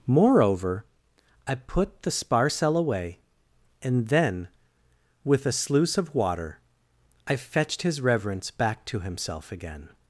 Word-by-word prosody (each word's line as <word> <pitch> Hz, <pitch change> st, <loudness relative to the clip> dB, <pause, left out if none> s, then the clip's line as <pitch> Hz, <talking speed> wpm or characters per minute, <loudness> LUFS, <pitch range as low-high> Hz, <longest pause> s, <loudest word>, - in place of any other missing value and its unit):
Moreover, 110 Hz, -, +5 dB, 0.6 s
I 135 Hz, -, -2 dB
put 185 Hz, +10 st, -3 dB
the 180 Hz, -, -3 dB
spar 120 Hz, -2 st, +2 dB
cell 155 Hz, +1 st, +1 dB
away; 95 Hz, -, -2 dB, 0.6 s
and 125 Hz, -3 st, 0 dB
then, 125 Hz, -, +2 dB, 0.8 s
with 140 Hz, 0 st, +2 dB
a 135 Hz, -, +2 dB
sluice 145 Hz, +7 st, +2 dB
of 170 Hz, -6 st, -2 dB
water, 85 Hz, -, -2 dB, 0.7 s
I -, -, +1 dB
fetched 145 Hz, +4 st, -2 dB
his 170 Hz, -5 st, -1 dB
Reverence 105 Hz, -7 st, 0 dB
back 110 Hz, -1 st, -2 dB
to 110 Hz, -, -5 dB
himself 90 Hz, -2 st, -7 dB
again. 80 Hz, -5 st, -12 dB
125 Hz, 130 wpm, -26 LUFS, 95-150 Hz, 0.8 s, Moreover